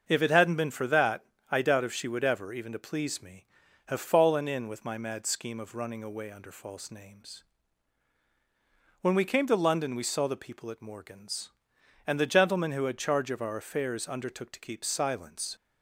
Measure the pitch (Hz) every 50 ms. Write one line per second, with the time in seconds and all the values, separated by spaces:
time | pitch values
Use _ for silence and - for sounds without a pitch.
0 | _ - 165 143 160 151 151 170 175 165 170 156 160 143 - - 135 123 147 156
1 | 139 113 113 - _ _ _ _ _ _ - 131 131 147 143 131 123 117 - -
2 | - 120 117 123 139 135 123 104 98 95 117 127 110 113 113 107 - - - 156
3 | 151 139 - - - 92 92 92 _ _ _ _ _ _ _ _ _ - 139 123
4 | - - - 165 165 165 156 147 143 143 139 131 117 107 107 - - 120 113 113
5 | 113 113 110 110 107 - - - - 120 117 113 110 101 - 117 117 117 117 110
6 | 110 107 104 110 110 104 101 101 101 98 - - - 104 98 95 - - 113 104
7 | 98 98 101 101 107 - - - _ _ _ _ _ _ _ _ _ _ _ _
8 | _ _ _ _ _ _ _ _ _ _ _ _ _ _ _ _ _ _ _ _
9 | - 180 185 196 190 190 - 269 277 254 233 190 165 165 160 165 151 135 123 120
10 | 120 - - 156 143 135 135 - - - 117 - - 117 113 _ 110 107 104 101
11 | 92 - 95 98 101 104 - - - - _ _ _ _ _ _ _ _ _ _
12 | _ - 147 143 151 135 - 185 190 180 196 180 170 156 139 139 135 131 127 -
13 | - - 147 139 135 131 127 117 117 110 107 107 - - - 151 139 131 120 110
14 | - - 135 127 120 123 - - 123 - - - - - 113 - - - - -
15 | 147 139 131 98 85 78 76 - - - - _ _ _ _ _